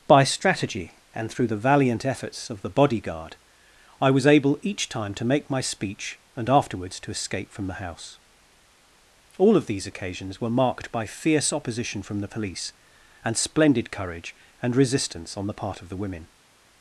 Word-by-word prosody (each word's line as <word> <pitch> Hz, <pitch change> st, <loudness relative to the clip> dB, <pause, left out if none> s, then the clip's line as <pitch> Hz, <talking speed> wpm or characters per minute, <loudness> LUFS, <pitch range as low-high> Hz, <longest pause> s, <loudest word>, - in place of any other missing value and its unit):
By 135 Hz, -, +10 dB
strategy, 135 Hz, -, 0 dB, 0.2 s
and 110 Hz, 0 st, -6 dB
through 125 Hz, -, 0 dB
the 110 Hz, -2 st, -3 dB
valiant 130 Hz, 0 st, +4 dB
efforts 135 Hz, 0 st, -5 dB
of 115 Hz, -5 st, -10 dB
the -, -, -7 dB
bodyguard, 100 Hz, -, +1 dB, 0.6 s
I 135 Hz, -, +6 dB
was 135 Hz, +1 st, +4 dB
able 145 Hz, -1 st, +7 dB
each 205 Hz, 0 st, -2 dB
time 105 Hz, -2 st, -5 dB
to 105 Hz, -, -6 dB
make 145 Hz, +3 st, +1 dB
my 135 Hz, -2 st, -1 dB
speech 105 Hz, -5 st, -5 dB, 0.2 s
and 115 Hz, -, -5 dB
afterwards 105 Hz, -9 st, +2 dB
to -, -, -10 dB
escape -, -, -5 dB
from 95 Hz, -, -7 dB
the 95 Hz, -, -7 dB
house. -, -, -11 dB, 1.2 s
All 200 Hz, +3 st, +7 dB
of 170 Hz, -, +3 dB
these 100 Hz, -3 st, -4 dB
occasions 95 Hz, 0 st, -9 dB
were 120 Hz, -, -2 dB
marked 125 Hz, +1 st, +1 dB
by 115 Hz, -2 st, -3 dB
fierce 150 Hz, -, +2 dB
opposition 120 Hz, -7 st, -4 dB
from 100 Hz, +1 st, -6 dB
the 100 Hz, -, -7 dB
police 100 Hz, -5 st, -6 dB, 0.5 s
and 115 Hz, -2 st, -1 dB
splendid 145 Hz, -7 st, +4 dB
courage 85 Hz, -4 st, -8 dB, 0.3 s
and 125 Hz, 0 st, -1 dB
resistance 130 Hz, -11 st, +1 dB
on 100 Hz, -, -5 dB
the 105 Hz, -, -5 dB
part 95 Hz, -, -8 dB
of 85 Hz, -, -18 dB
the 95 Hz, -, -9 dB
women. 95 Hz, -4 st, -8 dB
115 Hz, 175 wpm, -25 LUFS, 100-135 Hz, 1.2 s, By